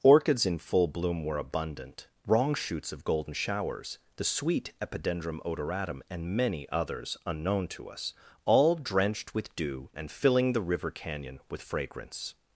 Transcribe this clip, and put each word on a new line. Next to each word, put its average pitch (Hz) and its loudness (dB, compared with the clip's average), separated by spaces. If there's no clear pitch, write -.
Orchids 139 8
in 87 2
full 90 4
bloom 85 -2
were 76 -2
abundant, 71 -6
wrong 127 2
shoots - -6
of 76 -14
Golden 78 -2
Showers, 92 -4
the - -6
sweet - -2
Epidendrum 82 -4
odoratum 82 -4
and 87 -4
many 95 -2
others 71 -4
unknown 87 0
to - -12
us, - -10
all 139 6
drenched 104 0
with 107 -4
dew 67 -6
and 78 -10
filling 127 2
the 120 0
river 85 -2
canyon 71 -8
with 78 -8
fragrance. - -8